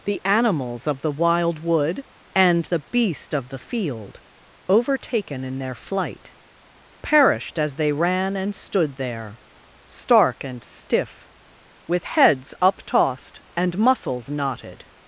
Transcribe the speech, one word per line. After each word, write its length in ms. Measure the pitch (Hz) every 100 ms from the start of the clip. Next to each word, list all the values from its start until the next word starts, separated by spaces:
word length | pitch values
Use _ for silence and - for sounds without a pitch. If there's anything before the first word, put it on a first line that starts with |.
The 160 | - 202
animals 600 | 196 208 240 160 127 120 156
of 140 | 135
the 100 | 156
wild 480 | 143 170 170 170 156
wood 440 | 165 165 147 196 - - -
and 300 | 190 185 170
the 160 | 160 165
beast 540 | - 240 226 156 -
of 160 | 143 127
the 100 | 135
field, 640 | - 240 175 113 101 - - - - - -
overtaken 760 | 202 240 269 - 226 - 131
in 140 | 131 131
their 180 | 131
flight, 600 | 123 - 196 151 - - - - _ _ - - -
perished 580 | - 302 247 120 - -
as 160 | 151
they 160 | 139 151
ran 440 | 147 175 185 190
and 200 | 196 196
stood 400 | 196 - 202 151
there 440 | 131 127 113 110 113 - - - - -
stark 540 | - - 233 151 -
and 200 | 135 123
stiff, 640 | - - - 220 127 - - - - - - - -
with 160 | 175
heads 500 | - - 254 135 127 -
uptossed 800 | 185 - - 240 147 127 - - - -
and 180 | 180 175
muscles 520 | 233 254 160 123 117
knotted. 560 | 147 139 117 98 - - -